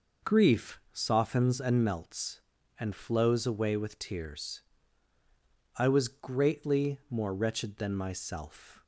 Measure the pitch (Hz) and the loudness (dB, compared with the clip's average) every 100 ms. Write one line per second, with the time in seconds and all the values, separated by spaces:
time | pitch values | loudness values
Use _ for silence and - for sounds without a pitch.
0 | _ _ - 214 190 107 - - _ - | _ _ 2 6 6 6 0 -20 _ -10
1 | - 110 110 123 123 123 127 123 113 85 | 0 2 2 2 2 0 0 2 2 -2
2 | - - - - _ _ _ - 110 95 | -8 -12 -12 -12 _ _ _ -8 -8 -8
3 | - 117 117 120 123 107 110 107 107 - | -2 2 4 2 0 -2 0 0 -4 -10
4 | - 92 78 71 - - _ _ _ _ | -8 -8 -8 -12 -14 -14 _ _ _ _
5 | _ _ _ _ _ _ _ - 131 139 | _ _ _ _ _ _ _ 0 2 2
6 | 123 - - 127 143 151 147 143 143 139 | 0 -10 -8 0 0 0 -2 0 0 -4
7 | _ 117 104 95 110 - 110 101 101 98 | _ -4 -2 0 -2 -2 -8 -6 -4 -4
8 | 95 92 - 85 73 - - - | -4 -8 -8 -10 -10 -16 -20 -20